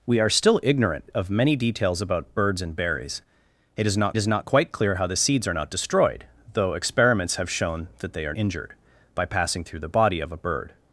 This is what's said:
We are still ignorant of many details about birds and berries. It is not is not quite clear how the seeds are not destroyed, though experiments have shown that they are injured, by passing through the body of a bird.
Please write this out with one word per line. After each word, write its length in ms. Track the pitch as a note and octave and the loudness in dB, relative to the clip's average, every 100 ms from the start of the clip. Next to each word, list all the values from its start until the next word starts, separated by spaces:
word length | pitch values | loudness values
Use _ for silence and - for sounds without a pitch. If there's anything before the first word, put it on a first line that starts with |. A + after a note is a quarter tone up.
We 140 | - A#2+ | 2 2
are 100 | A2 | 4
still 300 | - G#3+ A3 | 4 4 4
ignorant 460 | B2+ C#3 G#2 C#2+ - | 2 4 2 0 -4
of 160 | A2+ F#2 | -4 -2
many 260 | G#2 C3+ | 2 2
details 460 | C#3+ A#2 G#2+ F#2+ F2 | 2 -2 0 0 0
about 320 | G2 F2 - | -2 -2 -2
birds 280 | - G2+ F#2+ | 0 0 0
and 140 | E2+ | -6
berries. 460 | D#2+ F2 C#2+ B1+ - _ _ _ _ _ - | -4 -2 -4 -6 -12 _ _ _ _ _ -2
It 80 | |
is 120 | G#2+ G2+ | 0 2
not 200 | G2+ A2 | 0 0
is 120 | G#2 | 0
not 200 | G#2 - | -2 2
quite 260 | C3+ E3 | 2 2
clear 240 | - G#2 F#2 | -2 0 0
how 120 | F2+ | -2
the 80 | F#2 | 0
seeds 320 | - C#3 G2+ | 0 0 0
are 60 | |
not 160 | E2 D2 | -2 -2
destroyed, 560 | F#2 - F#3+ A#2+ G#1+ - - - | -6 0 2 2 0 -16 -20 -6
though 200 | - F#2+ | -2 0
experiments 640 | E2+ - - A#2+ A2 F2 - | -2 -2 2 4 4 -2 -4
have 140 | F2+ | -4
shown 380 | - F2+ E2 E2 - | -2 -4 -4 -10 -10
that 160 | F#2 | -8
they 120 | E2+ D2+ | -6 -6
are 80 | |
injured, 400 | D2+ G#2 E2+ - - _ _ _ | -2 -2 -2 -10 -18 _ _ _
by 120 | - | -4
passing 380 | F2+ F#2+ E2+ F2+ | -2 0 -2 -4
through 180 | E2 D#2+ | -8 -10
the 80 | D#2+ | -2
body 300 | A2+ G#2+ E2+ | 2 2 2
of 120 | D2+ | -6
a 60 | D#2+ | -6
bird. 360 | F2+ C#2+ - _ _ | -4 -4 -6 _ _